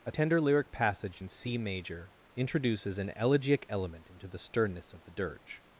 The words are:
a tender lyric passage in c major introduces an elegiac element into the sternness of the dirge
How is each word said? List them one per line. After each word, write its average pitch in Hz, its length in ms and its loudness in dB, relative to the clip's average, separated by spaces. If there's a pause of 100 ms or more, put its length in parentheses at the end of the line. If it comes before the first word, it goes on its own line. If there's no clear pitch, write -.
a 120 80 -6
tender 160 320 4
lyric 143 300 4
passage 104 500 0
in 92 100 -10
c 120 260 -4
major 92 580 -6 (200)
introduces 120 640 0
an 98 180 -2
elegiac 135 540 4
element 92 400 -4
into 92 180 -16
the 87 80 -12
sternness 98 560 -2
of - 120 -20
the - 60 -18
dirge - 540 -6 (160)